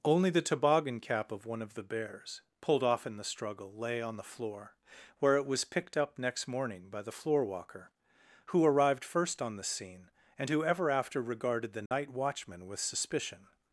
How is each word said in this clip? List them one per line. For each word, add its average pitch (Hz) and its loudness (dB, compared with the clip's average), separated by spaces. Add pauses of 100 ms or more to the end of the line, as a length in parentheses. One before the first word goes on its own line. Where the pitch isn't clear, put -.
Only 175 4
the 170 4
toboggan 147 4
cap 110 -2
of 104 -8
one 113 -6
of 110 -10
the 110 -8
bears, 104 -8 (180)
pulled 143 4
off 120 4
in 110 -6
the 104 -10
struggle, 101 -8
lay 117 -4
on 113 -6
the 101 -10
floor, 104 -8 (440)
where 139 6
it 143 2
was 135 0
picked - -4
up 147 0
next 123 -4
morning 117 -6
by 104 -8
the 110 -8
floorwalker, 104 -2 (580)
who 165 4
arrived 143 6
first - -2
on 113 -4
the 95 -10
scene, 90 -8 (300)
and 135 -4
who 151 2
ever 170 2
after 135 0
regarded 117 -2
the 107 -6
night 143 -4
watchman 127 -6
with 98 -10
suspicion. - -6 (260)